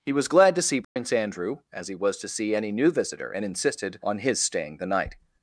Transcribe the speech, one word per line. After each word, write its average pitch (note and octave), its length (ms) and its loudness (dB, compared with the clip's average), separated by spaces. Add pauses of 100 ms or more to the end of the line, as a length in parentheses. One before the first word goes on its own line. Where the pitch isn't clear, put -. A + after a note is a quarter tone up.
He C#3 100 -2
was C#3 140 2
glad F#3 280 8
to F3 80 0
see C3 180 0
Prince A#2+ 320 -6
Andrew, G#2 460 -2 (160)
as F2+ 160 -10
he G2 60 -8
was F#2+ 240 0
to G2+ 100 -10
see G#2+ 260 -2
any G#2+ 160 -2
new B2+ 200 4
visitor, F2+ 420 -4
and G#2 120 -4
insisted F#2+ 560 -4
on G#2 180 -2
his A2+ 220 0
staying D#2 360 -4
the F2+ 100 -6
night. F#2+ 300 -2 (260)